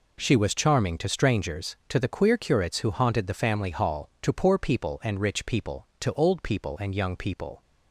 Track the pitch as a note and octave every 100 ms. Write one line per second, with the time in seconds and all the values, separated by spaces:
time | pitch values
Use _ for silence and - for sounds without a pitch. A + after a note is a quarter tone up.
0 | _ - - C3 G2+ - D#3 C#3+ F#2+ E2
1 | - - C#3 A2+ F2 D#2 - - _ B2+
2 | A#2 - G3+ A#3 - B2+ E2+ - A2+ -
3 | B2+ A2+ F#2+ G2 A#2 G#2 G2 D#2 F#2+ D2+
4 | - _ - - F#3 F#3+ - B2 E2 C#2+
5 | A2 G2 G2+ - - A#2 - C#2 - _
6 | - - E3+ F#3 - G2+ - D2 G2+ F#2+
7 | F#2 F2+ G#2 F2 D2+ - _ _ _